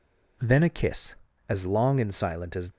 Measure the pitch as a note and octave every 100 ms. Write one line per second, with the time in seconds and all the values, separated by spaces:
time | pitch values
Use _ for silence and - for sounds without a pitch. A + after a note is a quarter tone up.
0 | _ _ _ _ A#2 C3+ E3+ - F2+ -
1 | - - _ _ - G2 F#2 G#2 B2+ C#3
2 | G#2+ F#2+ F#2+ E2 E2+ F#2 F2+